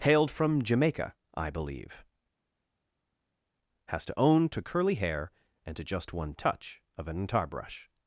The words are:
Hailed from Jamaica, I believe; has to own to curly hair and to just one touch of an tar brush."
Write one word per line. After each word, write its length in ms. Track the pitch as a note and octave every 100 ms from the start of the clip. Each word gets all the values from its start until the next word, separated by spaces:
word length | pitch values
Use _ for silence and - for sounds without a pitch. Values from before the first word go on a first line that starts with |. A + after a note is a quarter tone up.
Hailed 300 | C#3+ D3+ D#3
from 320 | - D#3 D3+
Jamaica, 500 | A2 A#2+ D#3 - - - _
I 160 | - D#2
believe; 520 | D#2 D2 C2 - - - _ _ _ _ _ _ _ _ _ _ _ _ _ _ _ _ _ -
has 160 | E2
to 100 | - -
own 320 | C#3 D#3+ E3
to 120 | -
curly 320 | - F3 F#3+
hair 380 | D3 F2 D2+ D#2+ _ _ _ -
and 100 |
to 80 | D#2
just 300 | D#2 F#2 -
one 220 | F2 D#2
touch 480 | D2 - - - - _ -
of 100 | D#2
an 220 | D#2+ G2
tar 180 | A2+ D#2
brush." 420 | D2 - - - _